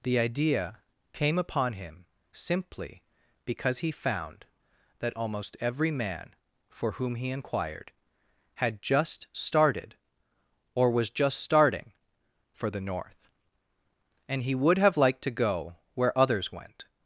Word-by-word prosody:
The 125 0 +2
idea 120 0 0 0.3
came 150 +3 +1
upon 130 -8 0
him 90 -3 -13 0.3
simply 180 +1 -5 0.4
because 125 +1 -1
he 165 - -1
found 100 - -4 0.5
that 120 -1 -3
almost 105 -3 -5
every 135 +7 0
man 105 - -5 0.4
for - - -4
whom 125 -1 -3
he 130 +2 -4
inquired 130 0 -5 0.6
had 110 -4 -1
just 140 +6 +1
started, 155 -3 +2 0.8
or 125 0 +5
was 120 -2 +1
just 140 +2 +2
starting, 155 -4 +4 0.6
for 110 - -4
the 105 -1 -6
North; 95 -1 -8 1.0
and 135 0 -2
he 130 +2 -1
would 160 +8 +5
have 200 -4 +6
liked 130 -2 +5
to 140 - -2
go 110 -8 -1 0.2
where 125 0 +1
others 120 -8 +4
went. - - -15
125 Hz, 130 wpm, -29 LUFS, 115-145 Hz, 1.0 s, have